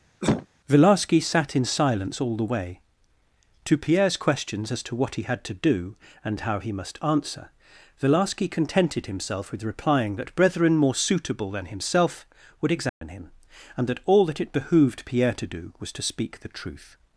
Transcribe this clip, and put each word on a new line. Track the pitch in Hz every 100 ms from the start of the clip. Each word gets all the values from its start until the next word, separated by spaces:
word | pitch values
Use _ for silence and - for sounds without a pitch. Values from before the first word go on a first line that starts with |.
| _ _ - - - _ -
Villarsky | 143 180 196 - 165
sat | - 170 143 139
in |
silence | 123 - 143 107 95 -
all | 127 110
the |
way. | 107 113 90 90 _ _ _ _ _ _ _ _
To | - 151
Pierre's | - 170 196 -
questions | - 139 - 101 107
as | 120
to | -
what | 120 127
he | -
had | 107 123
to | -
do, | 98 165 101 90 - - -
and | 110 104
how | 120 104
he | 104
must | 98 90 -
answer, | 151 151 - - - _ _ - - _
Villarsky | 135 160 196 - 185
contented | - 151 190 175 -
himself | - 95 - 98 98
with | 107
replying | 110 - - 143 107
that | 98 -
brethren | - 180 170 165 160
more | 139
suitable | 123 - 185 - - 98
than | 101 90
himself | 98 - 180 170 - - _ - _
would | 156
examine | 165 131 _ 80
him, | 98 - - _ - - -
and | 120
that | 123
all | - 202
that | 175 143
it | -
behooved | - - 170 135 -
Pierre | - 120 123
to | 110 90
do | 87 92 _
was | -
to | -
speak | - - 113 -
the | -
truth. | - 92 69 - _ _